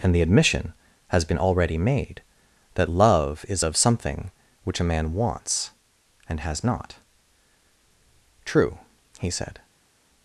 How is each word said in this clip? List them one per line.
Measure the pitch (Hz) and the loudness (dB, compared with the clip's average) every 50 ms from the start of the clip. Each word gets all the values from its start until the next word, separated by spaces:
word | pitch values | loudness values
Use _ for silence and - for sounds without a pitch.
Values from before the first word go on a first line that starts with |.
| - | 2
And | 95 87 | 4 4
the | 85 | 4
admission | 82 80 95 143 160 - - 65 - 82 - _ _ _ _ _ _ | 4 6 6 6 6 4 0 -2 -6 -8 -14 _ _ _ _ _ _
has | _ - 92 80 | _ 0 0 0
been | 76 87 | 0 -2
already | 71 82 95 90 90 87 78 80 | 0 0 2 2 2 0 0 0
made | - - 120 143 123 - - - - _ _ _ _ _ _ _ _ _ _ _ | -2 0 0 0 -2 -4 -6 -12 -20 _ _ _ _ _ _ _ _ _ _ _
that | - 87 | -2 -2
Love | 80 85 90 104 113 98 82 71 69 76 - - - | 0 4 4 6 6 6 4 2 -2 -6 -8 -8 -6
is | 101 85 - | -4 -2 -2
of | 80 78 | -2 0
something | - - 120 117 - - 71 69 73 80 92 _ _ _ _ _ _ _ | 2 2 2 2 0 -2 -6 -6 -6 -10 -14 _ _ _ _ _ _ _
which | 92 90 - | -8 -4 -2
a | 90 85 | 0 0
man | 82 80 78 80 82 | 0 0 -2 -2 -2
wants | 95 120 104 65 - _ - - - - - _ _ _ _ _ _ _ _ _ _ _ - | -2 -2 -2 -4 -6 _ -6 -6 -6 -6 -10 _ _ _ _ _ _ _ _ _ _ _ -8
and | 82 80 | -8 -6
has | - 82 76 - - | -6 -6 -6 -4 -2
not? | 120 117 - - _ - - _ _ _ _ _ _ _ _ _ _ _ _ _ _ _ _ _ _ _ _ _ _ _ _ _ _ _ _ _ | -2 -4 -4 -8 _ -20 -20 _ _ _ _ _ _ _ _ _ _ _ _ _ _ _ _ _ _ _ _ _ _ _ _ _ _ _ _ _
True, | - - 160 98 62 - - - _ _ _ _ _ _ - | 0 2 2 2 2 -2 -12 -20 _ _ _ _ _ _ -8
he | - 87 | -6 -6
said. | - - - - - - _ _ _ _ _ _ _ _ _ _ _ _ | -6 -6 -8 -10 -10 -18 _ _ _ _ _ _ _ _ _ _ _ _